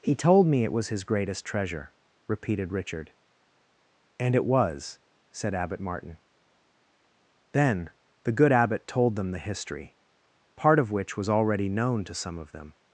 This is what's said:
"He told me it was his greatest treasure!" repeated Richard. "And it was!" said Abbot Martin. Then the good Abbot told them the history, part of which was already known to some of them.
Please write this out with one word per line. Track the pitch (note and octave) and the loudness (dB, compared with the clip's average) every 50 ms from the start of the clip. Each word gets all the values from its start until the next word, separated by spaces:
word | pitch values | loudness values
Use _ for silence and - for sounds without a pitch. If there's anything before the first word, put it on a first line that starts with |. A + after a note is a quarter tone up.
"He | - - C#3+ | 0 0 -2
told | - - E3 F#3 G3 F#3+ | 2 4 6 6 6 6
me | D#3+ D3 B2+ A2+ | 6 4 2 2
it | G#2 | 0
was | F#2+ A#2 A2 | 0 -2 -2
his | - A2+ G2 F#2+ | -2 -6 -8 -2
greatest | - A2 G2+ G2+ F#2 F#2+ - - | -2 -2 0 0 -2 -6 -8 -8
treasure!" | - - G#2 G2 F2 E2+ D2+ C#2+ - _ _ _ _ _ _ _ | -6 -4 -4 -2 -2 -6 -8 -10 -12 _ _ _ _ _ _ _
repeated | - A2 - - - G#2+ G2 F#2+ E2+ | -6 -6 -4 -2 -4 -2 -2 -2 -4
Richard. | F#2+ F#2+ F#2 - - D#2+ D2+ - _ _ _ _ _ _ _ _ _ _ _ _ _ _ _ _ _ _ _ _ _ - | -4 -6 -6 -6 -8 -10 -10 -12 _ _ _ _ _ _ _ _ _ _ _ _ _ _ _ _ _ _ _ _ _ -2
"And | A#2+ B2+ B2 | 0 2 2
it | B2 - | 2 2
was!" | A#2 B2+ C3 A2 F2 D2 C#2 - - - _ _ _ _ _ _ _ | 4 4 4 4 2 0 -6 -12 -16 -18 _ _ _ _ _ _ _
said | _ - - G#2 F#2+ | _ -6 -4 -4 -2
Abbot | F2+ F2+ F2 F#2+ E2+ | -2 -4 -4 -6 -6
Martin. | F#2+ F#2 F2+ D#2 - F2 E2 - _ _ _ _ _ _ _ _ _ _ _ _ _ _ _ _ _ _ _ _ _ _ _ _ _ _ | -6 -6 -6 -8 -10 -12 -18 -18 _ _ _ _ _ _ _ _ _ _ _ _ _ _ _ _ _ _ _ _ _ _ _ _ _ _
Then | - C#3 D3 C3+ G#2+ F2+ E2+ D#2+ _ _ _ _ _ _ _ | 2 2 2 4 2 0 -4 -10 _ _ _ _ _ _ _
the | A#2+ | -4
good | A#2 A2 D3 C#3+ | 4 4 6 6
Abbot | C3 A#2+ A#2 G#2 A2 - _ - | 6 4 4 2 0 -6 _ -4
told | - B2+ B2 A#2+ G#2+ | 0 2 2 2 2
them | G#2 F#2+ F#2 | -2 -4 -4
the | F2+ E2+ - | -6 -6 -6
history, | G#2 G2 - - - D2+ C#2+ D2+ - _ _ _ _ _ _ _ _ _ _ _ _ _ | -8 -8 -8 -8 -10 -10 -12 -12 -16 _ _ _ _ _ _ _ _ _ _ _ _ _
part | - - D3+ D#3 D3+ | 2 4 4 4 4
of | B2+ G#2 | 2 0
which | G#2 G2+ F#2+ - - G#2+ | -2 -2 -4 -4 -6 -4
was | G2+ G2+ | -2 0
already | G#2+ A2 A2 G#2+ G#2+ G2+ G2+ G2 | 2 2 2 2 0 0 -2 -2
known | F#2+ A2 A#2 B2+ B2 A2 F#2 | -2 -2 0 0 -2 -2 -4
to | - F#2 | -6 -10
some | - - F2+ E2+ E2 | -10 -10 -10 -10 -10
of | D#2 D2+ | -12 -14
them. | - D#2 D#2 D2+ - _ _ _ | -16 -16 -16 -18 -20 _ _ _